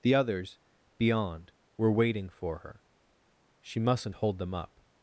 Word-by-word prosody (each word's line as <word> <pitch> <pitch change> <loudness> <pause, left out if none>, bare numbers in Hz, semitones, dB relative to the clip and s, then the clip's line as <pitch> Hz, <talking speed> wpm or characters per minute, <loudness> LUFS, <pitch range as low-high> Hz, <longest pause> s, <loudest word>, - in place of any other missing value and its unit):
The 125 +3 +6
others, 105 -9 +1 0.4
beyond, 105 -7 +1 0.3
were 110 0 +5
waiting 110 -3 +3
for 80 -3 -7
her; - - -17 0.8
she - - -6
mustn't 115 -4 +1
hold 105 -1 -1
them 90 0 -5
up. 90 -3 -8
105 Hz, 145 wpm, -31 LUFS, 90-115 Hz, 0.8 s, The